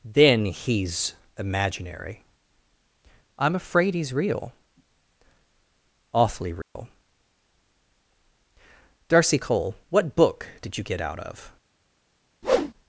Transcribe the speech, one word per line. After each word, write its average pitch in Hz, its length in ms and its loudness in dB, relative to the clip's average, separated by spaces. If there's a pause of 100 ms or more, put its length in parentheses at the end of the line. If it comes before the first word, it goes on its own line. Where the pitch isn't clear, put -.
"Then 120 420 6
he's 95 680 -4 (220)
imaginary." 95 840 -6 (1120)
"I'm 151 180 0
afraid 180 380 0
he's 156 200 -4
real. 143 400 -4 (1600)
Awfully 104 400 0
real." - 340 -12 (2250)
"Darcy 165 300 4
Cole; 107 380 -2 (140)
what 175 260 0
book - 320 4 (140)
did - 160 -10
you 107 60 -6
get 90 180 -6
out 78 180 -6
of?" - 320 -14 (1400)